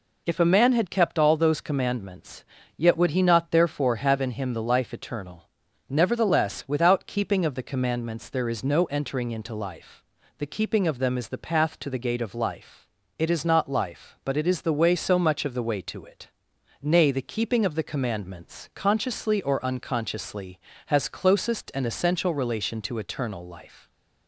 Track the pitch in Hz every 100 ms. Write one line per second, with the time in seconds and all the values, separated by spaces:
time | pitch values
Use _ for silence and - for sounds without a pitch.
0 | _ _ - 165 170 190 247 240 208 -
1 | 170 - 151 156 160 156 - 139 127 123
2 | 95 90 - - _ - - - 170 165
3 | 170 160 180 170 170 165 170 - 131 113
4 | 139 135 127 117 127 113 113 123 123 117
5 | - 117 92 87 _ _ _ _ _ 143
6 | 180 226 214 147 101 - - 143 170 190
7 | - 202 196 190 165 127 - 131 127 120
8 | 117 113 - 131 120 113 131 147 180 147
9 | 147 135 120 113 107 107 98 82 - -
10 | _ _ _ _ 147 - 214 208 180 127
11 | 127 127 117 127 - 165 156 - 143 123
12 | 120 120 110 117 110 90 - - _ _
13 | _ - 160 165 165 165 143 131 92 85
14 | - _ - 135 156 180 170 147 170 175
15 | - 180 165 151 143 123 113 104 - 95
16 | 82 - - _ _ _ _ _ 143 170
17 | 151 131 - - 226 240 202 151 - 143
18 | 127 107 92 90 - - - - 196 214
19 | 254 - - 214 139 135 131 127 - 123
20 | 110 107 - 107 95 92 - - - 147
21 | - - 185 196 - 226 - 139 123 -
22 | 175 180 185 147 123 113 - 113 - 117
23 | 101 - 117 92 90 82 - - _ _
24 | _ _